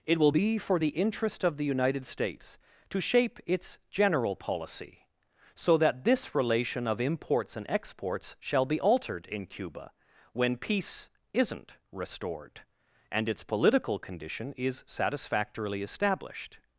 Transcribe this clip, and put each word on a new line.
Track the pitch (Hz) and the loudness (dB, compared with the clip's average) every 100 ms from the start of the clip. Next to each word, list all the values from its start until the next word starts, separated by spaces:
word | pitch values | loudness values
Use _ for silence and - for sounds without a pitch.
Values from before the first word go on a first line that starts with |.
It | - 165 | 0 4
will | 151 | 6
be | 147 208 220 | 6 2 0
for | - 180 | 0 2
the | 156 | 2
interest | 151 214 - 214 - | 2 0 0 -4 0
of | 180 147 | -2 0
the | 147 | 0
United | 131 131 139 131 | 2 2 0 -6
States | - 107 76 - - _ _ _ | -2 -2 -2 -16 -20 _ _ _
to | 196 | -4
shape | - 247 240 - | 4 4 4 -4
its | - 180 - - _ | -2 -2 -2 -14 _
general | - 202 156 113 | 2 4 4 0
policy | 92 - 90 80 - - - _ _ _ _ - | -2 -2 -4 -4 -10 -14 -16 _ _ _ _ -20
so | - - 165 | -4 4 6
that | 156 127 | 6 4
this | 139 254 - | 2 2 2
relation | 151 120 117 120 127 120 | 2 4 2 2 -2 0
of | 110 | 0
imports | 127 160 - 131 104 | 0 -2 0 0 0
and | 110 104 | -8 -2
exports | 185 - - 95 98 - - | -4 -4 -8 -4 -4 -6 -12
shall | - 139 | 0 0
be | 131 151 | 2 2
altered | 185 247 - 90 - | 4 2 0 -8 -6
in | 104 92 | -8 -6
Cuba | - 90 69 - _ _ _ _ | -8 -8 -8 -14 _ _ _ _
when | 120 123 123 | 0 0 0
peace | - 208 - - - _ _ | 0 -2 0 -8 -10 _ _
isn't | 233 247 69 - - _ | 0 0 -2 -12 -20 _
restored | 98 90 - 95 76 73 - - _ _ _ _ | -8 -6 -4 -6 -6 -12 -20 -20 _ _ _ _
and | 107 113 | -2 -2
its | 104 | -4
political | - 107 170 262 - 101 | -2 2 4 4 0 -6
condition | - 90 78 - 123 - | -6 -10 -8 -8 -8 -4
is | 131 127 | -4 -4
satisfactorily | - - 104 139 - 110 107 - 104 101 | -12 -2 -2 -2 -2 -2 -2 -4 -4 -2
established. | 101 - 202 190 62 - - - _ | -4 -2 0 0 -6 -12 -14 -18 _